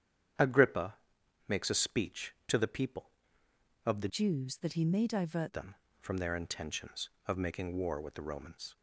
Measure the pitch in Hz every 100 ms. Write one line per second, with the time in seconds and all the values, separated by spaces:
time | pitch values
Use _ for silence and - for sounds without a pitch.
0 | _ _ _ - 139 127 131 - 92 -
1 | _ _ _ _ - 101 - 107 - 123
2 | 90 - - - - 120 107 - 131 -
3 | - _ _ _ _ _ _ _ - 104
4 | 101 - 208 147 131 - 165 170 160 190
5 | 226 214 170 170 160 - 92 - _ _
6 | - 95 87 85 85 - 78 - - -
7 | - _ - 95 90 - 90 90 87 73
8 | 76 - 76 71 73 - - -